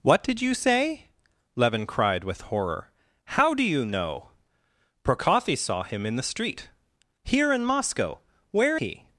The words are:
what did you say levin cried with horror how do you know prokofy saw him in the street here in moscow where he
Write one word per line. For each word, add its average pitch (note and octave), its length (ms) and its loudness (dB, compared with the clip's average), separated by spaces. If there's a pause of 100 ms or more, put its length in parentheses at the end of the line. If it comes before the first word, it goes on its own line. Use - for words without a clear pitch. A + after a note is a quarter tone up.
what E3 220 6
did B3 180 -2
you B3+ 120 0
say C4+ 560 0 (460)
levin A2+ 300 2
cried G2+ 380 0
with F#2 180 -6
horror F#2+ 480 -4 (360)
how D#4 280 2
do C4+ 100 0
you D3+ 220 0
know F2 440 -4 (760)
prokofy E3+ 540 2
saw F#2 260 -4
him G#2 220 -6
in A2 100 -2
the B2+ 80 -4
street - 460 -8 (540)
here C#4+ 280 2
in A#3+ 140 0
moscow B3 540 -2 (320)
where C#4 260 2
he - 300 -6 (120)